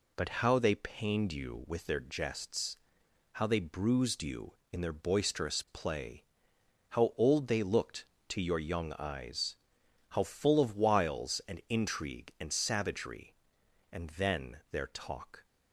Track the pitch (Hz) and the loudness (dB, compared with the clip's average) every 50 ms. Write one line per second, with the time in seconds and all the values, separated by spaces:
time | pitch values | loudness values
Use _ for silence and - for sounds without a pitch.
0 | _ _ _ - 92 - - - - 120 127 127 120 107 101 - - - - - | _ _ _ -6 -4 -4 -2 0 4 4 4 6 6 4 4 2 -2 -14 -8 -6
1 | 110 104 104 107 107 95 78 69 67 62 58 58 62 71 82 85 - - 78 71 | -2 0 0 0 0 0 -2 -6 -6 -6 -8 -10 -8 -6 -6 -6 -2 -2 -2 -2
2 | 62 65 - - 80 69 65 - - - - - - - - _ _ _ _ _ | -2 -6 -4 -4 -4 -4 -4 -8 -12 -8 -6 -6 -6 -6 -8 _ _ _ _ _
3 | _ _ _ _ _ _ _ - 110 107 113 107 85 76 - 90 98 113 127 127 | _ _ _ _ _ _ _ -4 0 2 2 0 0 -4 -4 0 2 2 4 4
4 | 131 117 - - 82 71 62 58 52 - _ _ _ _ - 90 87 82 78 78 | 2 0 -2 -4 -4 -6 -6 -6 -10 -12 _ _ _ _ -6 -4 -4 -4 -4 -4
5 | - 87 95 104 98 - - - 82 76 - - - _ - - - 87 80 73 | 0 2 2 4 4 0 -2 -2 -4 -2 -2 -4 -6 _ -16 -6 -4 -4 -4 -4
6 | 64 58 60 - _ _ _ _ _ _ _ _ _ _ _ _ _ _ - 120 | -6 -10 -12 -16 _ _ _ _ _ _ _ _ _ _ _ _ _ _ 4 4
7 | 117 - - - 113 131 147 151 135 120 117 113 104 92 101 113 - - - - | 4 4 6 4 6 6 6 6 4 2 0 2 2 4 4 2 2 2 -10 -16
8 | - _ _ _ _ _ - 104 90 85 85 82 78 76 87 85 82 78 - - | -16 _ _ _ _ _ -4 -2 0 0 0 0 0 0 -2 -2 -2 -4 -6 -6
9 | 73 73 71 67 62 60 - - - - - _ _ _ _ _ _ _ _ _ | -6 -6 -6 -6 -10 -10 -6 -4 -4 -4 -6 _ _ _ _ _ _ _ _ _
10 | _ _ - 104 98 - - - - 143 151 151 139 113 104 101 107 110 107 101 | _ _ -2 -2 -2 -2 -4 2 4 6 6 6 4 2 2 2 4 6 6 6
11 | 87 78 69 60 62 - - - - - 95 85 _ _ 117 113 110 - - - | 4 2 0 -4 -4 -4 -6 -6 -6 -8 -10 -10 _ _ 0 0 0 0 -2 -4
12 | 82 69 64 58 - - _ _ 87 76 - - - - 117 104 95 92 - - | -6 -6 -8 -10 -14 -20 _ _ -8 -4 -2 -2 0 0 0 0 0 -2 -4 -4
13 | - 64 58 52 - - _ _ _ _ _ _ _ _ _ _ _ _ - 92 | -8 -10 -12 -12 -16 -20 _ _ _ _ _ _ _ _ _ _ _ _ -10 -10
14 | 85 80 78 - 95 98 90 73 65 62 58 - _ _ - 76 69 - _ - | -8 -8 -4 0 0 2 2 0 -4 -10 -14 -18 _ _ -4 -4 -4 -4 _ -12
15 | - - 73 - - _ - - _ _ _ _ _ _ | -8 -8 -8 -8 -10 _ -18 -20 _ _ _ _ _ _